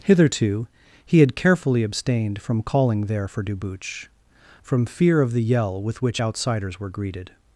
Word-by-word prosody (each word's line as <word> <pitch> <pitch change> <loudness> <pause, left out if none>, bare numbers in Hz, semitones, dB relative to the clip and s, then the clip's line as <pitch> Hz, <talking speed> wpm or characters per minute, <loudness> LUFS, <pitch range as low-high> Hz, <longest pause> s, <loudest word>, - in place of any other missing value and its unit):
Hitherto 120 - +4 0.4
he 170 - +5
had 140 -5 +6
carefully 160 -10 +3
abstained 110 0 -2
from 110 0 -2
calling 110 -4 +1
there 105 -2 -3
for 105 +2 -7
Dubuche, 95 -1 -8 0.5
from 125 -3 0
fear 165 +6 +3
of 125 -4 0
the 120 - +1
yell 110 -5 0
with 115 +4 -6
which 125 -2 -1
outsiders 110 -4 -3
were 100 -1 -8
greeted. 95 -1 -9
110 Hz, 160 wpm, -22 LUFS, 100-130 Hz, 0.5 s, had